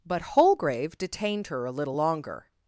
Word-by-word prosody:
But 175 -1 -4
Holgrave 275 - +4
detained 205 +2 -4
her 130 -6 -5
a 125 - -5
little 140 +1 -5
longer. 155 0 -2
165 Hz, 155 wpm, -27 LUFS, 145-205 Hz, -, Holgrave